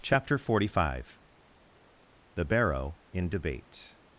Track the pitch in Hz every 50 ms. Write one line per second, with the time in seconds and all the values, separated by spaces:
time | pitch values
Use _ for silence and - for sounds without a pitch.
0 | - - 139 135 - - 147 131 - - 113 104 101 104 - 98 85 73 65 64
1 | 65 - - - - _ - _ _ _ - _ - - - - - - - _
2 | - _ _ - - _ - 87 82 71 110 117 120 92 71 67 65 73 78 -
3 | _ _ - 90 90 85 95 90 73 80 65 58 - - - - - - - -
4 | - - _